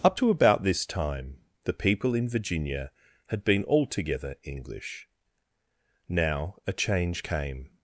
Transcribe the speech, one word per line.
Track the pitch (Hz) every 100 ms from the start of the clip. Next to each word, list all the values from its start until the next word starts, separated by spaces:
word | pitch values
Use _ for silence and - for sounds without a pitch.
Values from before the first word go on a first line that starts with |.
Up | 185
to | - 240
about | 175 113 104
this | 95 90 -
time | 95 76 69 65 69 _ _
the | -
people | - 98 101 127
in | 120 120
Virginia | 120 104 82 73 69 67 _ _ _ _
had | 104
been | 110 98
altogether | - 151 143 - 78 65 69 67
English. | 76 69 57 53 - - - _ _ _ _ _ _ _ _ _ -
Now | 87 80 73 82 - -
a |
change | - - 95 87 85
came. | - 80 71 65 67 _